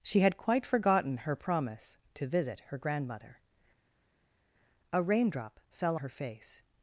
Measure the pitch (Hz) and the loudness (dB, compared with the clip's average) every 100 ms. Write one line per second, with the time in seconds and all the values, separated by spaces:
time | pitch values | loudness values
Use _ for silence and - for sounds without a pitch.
0 | - 202 190 - - 254 - 240 202 190 | 4 4 4 2 0 0 2 2 4 4
1 | 139 123 151 143 - 165 127 107 - - | 2 -4 -4 -4 0 0 -2 -8 -14 -18
2 | _ - 131 175 131 107 - 135 151 147 | _ -8 -2 -2 -2 -8 -10 -8 -4 -4
3 | 127 110 117 - _ _ _ _ _ _ | -4 -8 -14 -20 _ _ _ _ _ _
4 | _ _ _ _ _ _ _ _ _ 180 | _ _ _ _ _ _ _ _ _ 0
5 | 175 214 240 139 110 _ _ - 175 160 | 2 4 2 0 -8 _ _ -2 -2 0
6 | 131 - 135 110 - - _ _ | -6 -8 -10 -10 -14 -16 _ _